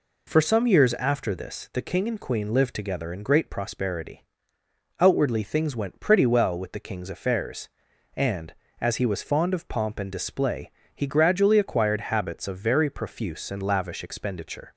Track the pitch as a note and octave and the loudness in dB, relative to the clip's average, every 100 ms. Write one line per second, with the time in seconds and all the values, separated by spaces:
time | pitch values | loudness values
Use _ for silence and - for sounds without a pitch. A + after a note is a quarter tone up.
0 | _ _ - D#3+ - A3 A#3+ F3+ B2 - | _ _ 2 2 4 2 4 6 4 2
1 | C3 C#3+ - F#2 - - - - - F3+ | -2 -2 -4 -4 -6 -10 -8 -8 -2 -2
2 | G#3+ A3 - A#2 G#2 A#2+ C3 - G2 F2 | -2 -6 -2 -2 2 2 0 -2 -4 -4
3 | E2 F#2 G#2+ D3+ - - F#2+ - F#2+ E2+ | -4 -6 2 2 2 -8 -8 -4 -4 -4
4 | D#2 - _ _ _ _ _ _ _ _ | -6 -14 _ _ _ _ _ _ _ _
5 | F#3 D#3+ C#3+ A2+ G#2 D#3 D#3+ B2 G2 _ | 4 6 2 0 0 -2 -2 -4 -6 _
6 | - G#3 B2+ A#2+ G#2 F2 F#2 G#2 - F#2 | 2 4 6 4 2 0 -6 -8 -8 -8
7 | F2+ G2 B2+ A2 C2+ - - _ _ _ | -8 -4 0 0 -2 -10 -16 _ _ _
8 | _ - C#3 F2+ E2 - _ _ A#2+ - | _ -2 -2 -2 -8 -16 _ _ -2 0
9 | B2 G2+ - C#3+ F3+ F3+ - A#2+ A2 G#2 | 0 0 0 0 0 -2 -4 -2 -2 -4
10 | G2 F#2 - - C3+ C#2+ D2+ _ _ - | -6 -6 -6 -2 -2 -2 -8 _ _ -6
11 | C#3 D3+ D#3+ F#3 G3+ G#3+ G3 A#2+ G#2+ G#2+ | 0 4 4 4 4 4 4 2 2 0
12 | - A2 F2+ E2 - F#2+ A2 C3+ D3+ - | 0 -2 -2 -6 -6 -2 0 2 0 -2
13 | G#2+ - G2 D#2+ - G2+ G2 G2 F#2 E2+ | -8 -4 -6 -4 -8 -4 0 0 -2 -8
14 | F2+ - G#2 F#2 E2 - - | -10 -8 -6 -6 -10 -12 -14